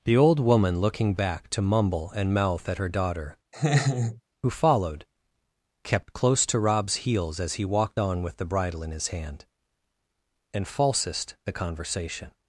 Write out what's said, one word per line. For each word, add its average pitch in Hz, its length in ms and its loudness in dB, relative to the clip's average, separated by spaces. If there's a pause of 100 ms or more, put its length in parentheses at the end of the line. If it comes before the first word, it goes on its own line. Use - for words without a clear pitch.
The 117 140 4
old 151 220 6
woman 107 420 4
looking 104 320 2
back 90 380 -2
to - 100 -2
mumble 98 540 2
and 98 180 0
mouth 98 340 0
at 90 120 -4
her 95 100 -2
daughter, 85 480 -4 (1040)
who 127 80 0
followed, 95 540 0 (800)
kept - 280 -2
close 131 340 2
to 120 120 0
Rob's 107 480 0
heels 87 320 -2
as 87 160 -4
he 104 100 -4
walked 104 360 0
on 92 240 0
with 87 160 -6
the 92 80 -6
bridle 90 360 -2
in 80 80 -8
his 78 180 -8
hand; 76 360 -10 (1080)
and 98 120 -4
falsest - 760 -2
the 98 80 -4
conversation. 85 800 -6 (160)